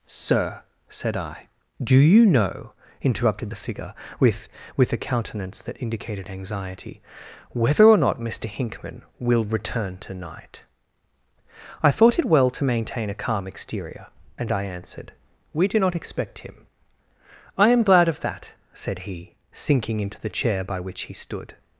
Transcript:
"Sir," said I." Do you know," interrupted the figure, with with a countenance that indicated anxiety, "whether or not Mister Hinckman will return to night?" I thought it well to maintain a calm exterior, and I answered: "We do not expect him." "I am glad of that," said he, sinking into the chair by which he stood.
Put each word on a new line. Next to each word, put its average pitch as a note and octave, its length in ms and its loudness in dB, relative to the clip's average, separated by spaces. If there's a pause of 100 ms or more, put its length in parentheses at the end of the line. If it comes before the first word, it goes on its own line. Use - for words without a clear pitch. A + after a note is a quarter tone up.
"Sir," G#2 560 0 (260)
said - 260 -4
I." E2 340 -8 (340)
Do B2+ 160 6
you F#3 260 8
know," A#2 480 2 (300)
interrupted A2 480 0
the G#2 140 -10
figure, F2+ 300 -8 (240)
with - 300 2 (300)
with C3 160 2
a A#2+ 40 -2
countenance G#2+ 640 -4
that - 200 -10
indicated G#2 480 -6
anxiety, F#2+ 720 -8 (480)
"whether B2+ 340 4
or A3 140 10
not B2 240 2
Mister A2+ 260 -4
Hinckman G#2+ 560 -6 (160)
will A#2+ 260 2
return G#2 540 -4
to - 160 -10
night?" - 520 -12 (1160)
I D3 80 6
thought A#3 300 6
it D4+ 80 0
well C#3 240 6
to C3+ 200 -2
maintain A2+ 380 -2
a G2 140 -6
calm G2 260 -2
exterior, F#2+ 600 -8 (300)
and A2+ 140 -2
I G2+ 120 0
answered: - 500 -8 (400)
"We E3 120 2
do G3+ 140 0
not F3+ 160 0
expect - 440 -6
him." - 260 -16 (880)
"I G#3+ 140 6
am B3 120 4
glad F3+ 280 6
of D3 100 -6
that," - 320 -6 (220)
said - 340 -4
he, F2 260 -10 (160)
sinking A#2 500 0
into G2+ 200 -4
the - 80 -6
chair G2+ 340 -2
by F#2 160 -4
which F2+ 260 -8
he - 100 -12
stood. - 400 -8 (260)